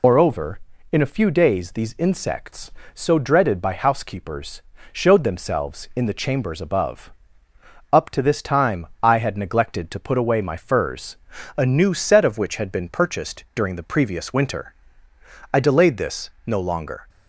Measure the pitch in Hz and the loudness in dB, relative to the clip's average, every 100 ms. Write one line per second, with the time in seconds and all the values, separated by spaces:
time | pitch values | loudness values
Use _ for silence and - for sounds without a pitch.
0 | 127 123 170 101 76 92 - - - 160 | 6 6 4 0 -8 -10 -16 -20 -2 0
1 | 139 - 214 165 160 95 87 - 110 - | 0 0 2 4 4 2 -4 -6 -6 -2
2 | 175 180 - 60 - - - - - - | -2 -2 -6 -8 -10 -18 -18 -18 -20 -10
3 | - 160 127 160 185 95 95 92 135 139 | 0 0 4 4 4 0 -4 0 0 0
4 | - 92 - 73 71 - - - - - | -8 -12 -10 -10 -10 -16 -20 -20 -16 0
5 | 175 196 120 90 - 78 71 - - - | 4 6 4 -4 -4 -4 -4 -10 -10 -4
6 | 120 98 - 135 92 80 82 95 73 62 | -4 -4 -4 -4 -4 -8 -4 -2 -2 -6
7 | - - _ _ _ _ - - _ 151 | -20 -20 _ _ _ _ -20 -20 _ 2
8 | - - 131 147 - 143 127 92 80 - | 2 -2 0 -2 0 0 0 -2 -10 0
9 | 113 117 110 101 98 113 113 101 82 101 | 4 4 2 -4 -2 0 0 -4 -8 -10
10 | - 127 117 113 95 80 - 127 76 64 | -4 -2 0 0 -2 -8 -2 0 0 -6
11 | - - - - - - 127 135 196 170 | -14 -18 -20 -18 -10 -2 0 2 2 0
12 | - 208 160 110 95 - 98 95 87 - | 4 4 4 -2 -4 -4 -4 -4 -6 -2
13 | 175 - 76 - - - 98 87 82 156 | -2 -2 -10 -14 -10 -4 -4 -4 -4 0
14 | 123 85 - 131 139 71 - _ _ - | 0 -2 -4 -2 -2 -4 -12 _ _ -20
15 | _ _ - - - 139 139 135 180 101 | _ _ -20 -20 0 2 4 6 4 4
16 | 82 - - _ - 104 90 85 73 60 | -6 -6 -14 _ -4 -4 -2 -4 -6 -12
17 | - _ | -16 _